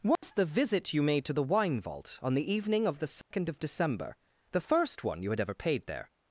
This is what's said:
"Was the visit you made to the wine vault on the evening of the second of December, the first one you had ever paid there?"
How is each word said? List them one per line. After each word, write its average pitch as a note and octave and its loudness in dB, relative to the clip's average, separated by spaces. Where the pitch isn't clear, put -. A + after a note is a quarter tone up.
"Was C4+ 2
the G3 2
visit F#3+ 0
you D3 4
made D3 2
to D3+ -2
the C#3+ 2
wine E3 2
vault D2+ -8
on B2+ 2
the D3+ 2
evening G#3+ 2
of D3 0
the D#3 -2
second - -2
of D3+ -8
December, D3+ -2
the F3+ 0
first - 2
one E2+ -2
you G2 -2
had G#2+ 0
ever G#2 -2
paid D3 -2
there?" C#2 -8